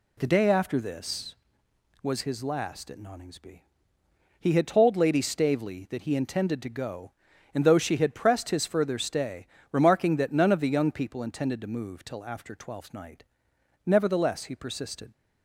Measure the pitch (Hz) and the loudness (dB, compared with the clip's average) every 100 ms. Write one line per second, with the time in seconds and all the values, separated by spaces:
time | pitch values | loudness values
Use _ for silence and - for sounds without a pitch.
0 | _ _ 127 180 214 190 185 135 107 82 | _ _ 2 4 4 2 2 -4 -4 -10
1 | - - - - _ _ _ _ _ _ | -10 -10 -10 -18 _ _ _ _ _ _
2 | 139 131 143 117 131 147 98 - - - | -6 -4 -4 -6 -6 -4 -6 -10 -16 -14
3 | 101 92 90 - 90 92 _ _ _ _ | -14 -16 -16 -18 -20 -20 _ _ _ _
4 | _ _ _ _ 180 165 160 214 233 190 | _ _ _ _ 2 2 4 6 6 6
5 | 165 147 - - 151 135 107 92 95 123 | 4 4 0 0 2 2 -2 -10 -10 -8
6 | 156 139 131 185 190 143 123 117 123 90 | -2 -2 0 -2 -2 -2 -6 -8 -8 -8
7 | 95 _ _ _ _ 143 147 165 - 160 | -14 _ _ _ _ 2 6 6 4 0
8 | 151 - 220 240 - 170 - 165 143 123 | 0 2 2 2 -2 -4 -2 -2 -2 -4
9 | - 151 127 87 - _ _ 139 160 185 | -4 -4 -6 -10 -18 _ _ 4 6 6
10 | 175 151 135 147 185 185 143 143 156 - | 2 0 0 2 4 4 2 2 0 -2
11 | 127 127 117 - 135 120 104 117 104 90 | -6 -6 -10 -4 -4 -4 -6 -8 -8 -12
12 | - 113 107 117 - 107 - 107 - 104 | -14 -14 -12 -12 -12 -16 -12 -14 -12 -14
13 | 85 80 - _ _ _ _ _ - 202 | -14 -20 -20 _ _ _ _ _ 2 2
14 | 196 180 160 95 - 131 131 - 139 - | 4 0 0 -2 -12 -12 -10 -10 -10 -12
15 | 120 _ _ _ | -16 _ _ _